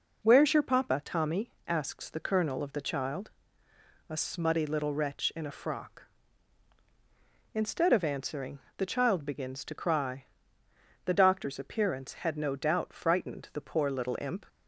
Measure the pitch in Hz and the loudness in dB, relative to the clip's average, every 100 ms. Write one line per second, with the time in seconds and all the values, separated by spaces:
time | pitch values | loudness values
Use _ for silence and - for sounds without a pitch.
0 | _ _ 214 254 302 311 294 254 262 143 | _ _ 6 8 8 4 4 0 2 -2
1 | - 170 151 175 240 _ - 170 - - | 0 -2 0 -2 -4 _ -2 -2 -2 -10
2 | - 160 - 190 160 135 143 147 - 151 | -8 -8 0 0 2 -2 -4 -4 -4 -2
3 | 131 151 214 _ _ _ _ _ - _ | -2 -4 -8 _ _ _ _ _ -20 _
4 | _ 156 - - 165 165 147 151 147 143 | _ -8 -6 -2 0 0 0 0 -2 0
5 | 147 - - - 147 - 170 123 - - | -2 -2 -6 -4 -8 -6 -6 -6 -8 -18
6 | - _ _ _ _ _ _ _ _ _ | -20 _ _ _ _ _ _ _ _ _
7 | _ _ _ _ _ 220 214 - 339 226 | _ _ _ _ _ -4 -4 0 4 4
8 | 165 139 - 143 135 143 _ - 185 - | 2 -4 -6 -6 -8 -10 _ -6 -4 0
9 | 247 180 147 143 131 131 - - 180 156 | 0 0 -2 -6 -6 -8 -10 -4 0 0
10 | 135 131 _ _ _ _ _ _ _ _ | -2 -6 _ _ _ _ _ _ _ _
11 | - 175 185 185 139 - 139 - 202 135 | -2 6 6 6 -4 -8 -6 -2 0 -2
12 | 131 - 170 147 147 139 151 170 - - | -8 -4 -4 -2 -2 0 0 0 -2 -2
13 | 165 175 139 - - - - 160 143 131 | 2 2 0 -10 -8 -8 -2 0 0 0
14 | 123 123 139 190 - _ | -2 -2 -4 -6 -10 _